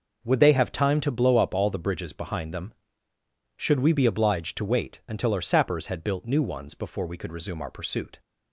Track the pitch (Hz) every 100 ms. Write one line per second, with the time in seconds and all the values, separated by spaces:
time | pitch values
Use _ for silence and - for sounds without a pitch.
0 | _ _ 110 123 147 135 117 - 143 147
1 | 143 117 123 123 95 92 101 95 82 87
2 | 85 - 85 98 80 85 98 _ _ _
3 | _ _ _ _ _ _ - 143 139 143
4 | 123 101 107 92 85 - 101 120 76 -
5 | - 113 117 98 - 165 - 85 - 90
6 | 101 95 113 143 113 71 71 - 101 -
7 | 87 87 82 82 85 82 67 - - 117
8 | - - _ _ _